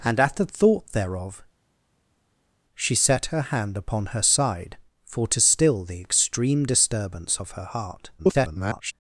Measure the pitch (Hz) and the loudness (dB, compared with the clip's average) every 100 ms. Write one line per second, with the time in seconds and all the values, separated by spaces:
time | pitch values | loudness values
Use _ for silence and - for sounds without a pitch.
0 | 117 113 139 - 185 - 214 214 - 110 | 0 2 2 2 -4 4 4 4 0 -4
1 | 92 92 92 - - _ _ _ _ _ | -2 -6 -8 -12 -20 _ _ _ _ _
2 | _ _ _ _ _ _ _ - - 120 | _ _ _ _ _ _ _ -6 -2 2
3 | - 131 - 160 139 127 101 98 - 110 | 2 2 0 -4 -2 -2 -2 -6 -4 -4
4 | 101 117 - - 135 90 - - _ _ | -2 0 2 2 0 -2 -10 -16 _ _
5 | - - 113 - - - 156 110 87 90 | -10 -4 -2 2 2 6 4 4 -4 -12
6 | 90 - - - 123 143 135 123 - 113 | -2 0 0 0 2 2 2 2 2 0
7 | 98 87 85 - 98 - 92 117 98 - | -4 -8 -6 -6 -6 -10 -8 -8 -8 -12
8 | - - 78 139 120 80 95 - - - | -18 0 2 2 0 -2 -4 -4 -8 -12